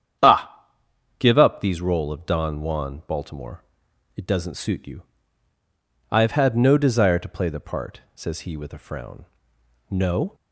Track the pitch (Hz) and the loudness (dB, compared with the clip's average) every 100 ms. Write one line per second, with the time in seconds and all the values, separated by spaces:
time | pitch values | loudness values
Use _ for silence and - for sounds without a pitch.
0 | _ _ 135 - - - _ _ _ _ | _ _ 4 4 0 -20 _ _ _ _
1 | _ _ 123 120 139 - 101 85 90 85 | _ _ 4 6 4 4 -4 -2 -2 -2
2 | 73 76 - 85 80 76 78 78 69 71 | -2 -8 -2 -2 0 -4 -4 -4 -6 -10
3 | - 76 71 73 60 - _ _ _ _ | -6 -6 -6 -12 -12 -14 _ _ _ _
4 | _ - 92 95 85 71 - 95 - - | _ -14 -2 -2 -2 -8 -6 -6 -8 -16
5 | _ _ _ _ _ _ _ _ _ _ | _ _ _ _ _ _ _ _ _ _
6 | _ 110 113 - 135 117 127 143 139 113 | _ 2 2 2 2 4 4 4 2 4
7 | 98 87 - - 90 73 - 76 57 - | 4 2 -2 -4 -4 -4 -8 -8 -8 -14
8 | _ - 87 80 90 78 73 76 - 73 | _ -10 -8 -8 -8 -8 -10 -12 -12 -10
9 | 55 50 - _ _ _ _ _ _ 95 | -10 -16 -20 _ _ _ _ _ _ -2
10 | 92 90 185 _ _ | 0 0 -4 _ _